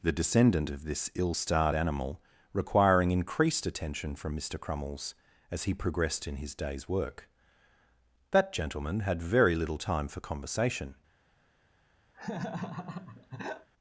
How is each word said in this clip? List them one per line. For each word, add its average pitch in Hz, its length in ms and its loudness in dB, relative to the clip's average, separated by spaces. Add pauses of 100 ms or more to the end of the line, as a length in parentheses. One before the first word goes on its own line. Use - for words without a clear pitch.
The 85 80 4
descendant 82 600 4
of 71 120 -8
this 76 300 -6
ill 87 220 0
starred 80 420 2
animal 71 480 -2 (320)
requiring 95 560 6
increased 90 560 0
attention 76 500 -4
from 76 200 -6
Mister 78 240 -6
Crummles 71 560 -6 (340)
as 87 140 -6
he 95 100 0
progressed 82 540 -2
in 73 80 -6
his 71 180 -8
day's 69 340 -6
work, 90 440 -4 (960)
that 190 240 4
gentleman 76 480 -2
had 90 220 -2
very 92 320 6
little 80 240 -2
time 76 280 -2
for - 120 -10
conversation. 76 800 -4 (2750)